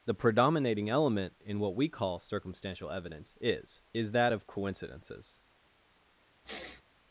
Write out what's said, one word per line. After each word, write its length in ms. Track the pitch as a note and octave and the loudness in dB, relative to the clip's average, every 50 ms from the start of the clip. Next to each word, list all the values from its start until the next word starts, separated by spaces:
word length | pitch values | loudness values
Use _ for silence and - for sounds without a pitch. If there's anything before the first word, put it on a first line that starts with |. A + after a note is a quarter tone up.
| _ | _
The 100 | - A2 | -2 -2
predominating 720 | - - A#2 G#2+ A#2 B2 C#3+ E3 D#3 C#3 A#2+ A2 G#2 G#2 G#2 | 4 4 4 6 6 6 6 4 4 2 2 2 2 0 2
element 460 | A#2 D3 D#3 C#3 A2 G2+ F#2 F2+ - _ | 4 4 4 4 2 2 0 -4 -8 _
in 200 | - G#2+ G#2 G#2 | -8 -6 -2 0
what 160 | G#2 G2+ F2+ | 0 0 2
we 120 | A2 C#3+ | 0 0
call 300 | E3 - - G#2+ F#2+ F2 | 0 0 -2 -2 -2 -2
circumstantial 720 | F2 - - G#2 G2 - F#2+ F2+ - - G2 F2+ - F#2+ D2 | -4 -6 -6 -6 -4 -4 -6 -12 -8 -8 -8 -8 -8 -8 -6
evidence 460 | E2 F#2+ E2+ E2+ D#2 D2+ - - - - | -6 -6 -8 -8 -12 -14 -16 -18 -14 -2
is 420 | - A#2+ F#2 C2 - - - - _ _ - | 0 0 0 0 -4 -14 -20 -20 _ _ -2
is 200 | A2+ A2+ G#2 A2 | -2 -2 0 2
that 200 | A#2+ A#2+ A#2+ | 4 4 4
of 160 | A#2 G2+ - | 2 0 -4
coincidences. 920 | - - G2+ G2 G2 F#2 - F2+ - C2 F2 - - - - - - - - _ _ _ _ _ _ _ _ _ _ _ _ _ _ _ _ _ _ _ _ _ - - - - - - - _ _ _ _ _ _ | -8 -6 -4 -4 -4 -4 -6 -10 -12 -12 -16 -14 -14 -16 -16 -16 -20 -20 -20 _ _ _ _ _ _ _ _ _ _ _ _ _ _ _ _ _ _ _ _ _ -10 -10 -10 -10 -12 -14 -16 _ _ _ _ _ _